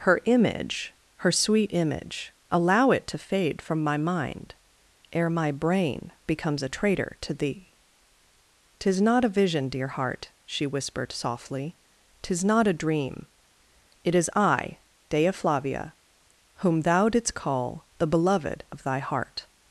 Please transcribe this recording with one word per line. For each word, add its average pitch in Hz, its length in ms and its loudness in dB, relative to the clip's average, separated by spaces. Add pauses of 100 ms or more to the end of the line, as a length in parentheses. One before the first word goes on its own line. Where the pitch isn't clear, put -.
Her 180 240 4
image, 208 680 2 (220)
her 180 140 2
sweet 214 400 2
image, - 640 -4 (160)
allow 185 400 4
it 170 160 2
to - 140 -8
fade - 420 -2
from 160 220 -2
my 147 140 0
mind 160 580 -4 (580)
ere 170 160 0
my 165 220 0
brain 160 600 -2 (140)
becomes 151 380 -2
a 131 60 -6
traitor 185 520 -2
to - 140 -6
Thee!" 143 400 -6 (1040)
"'Tis 190 200 2
not 233 240 4
a 247 60 2
vision, 170 400 0
dear 131 200 -4
heart," - 420 -6 (120)
she - 220 -4
whispered 135 460 -6
softly, 135 680 -8 (460)
"'tis 180 200 -2
not 214 240 4
a 196 60 2
dream. 156 540 -4 (760)
It 175 120 2
is 175 200 4
I, 185 440 2 (300)
Dea 156 200 4
Flavia, 139 640 -2 (680)
whom 165 180 4
thou 175 260 4
didst 233 280 0
call 131 500 -4 (140)
the 170 80 2
beloved 170 640 0
of 143 100 -16
thy 135 160 -4
heart. - 480 -6 (240)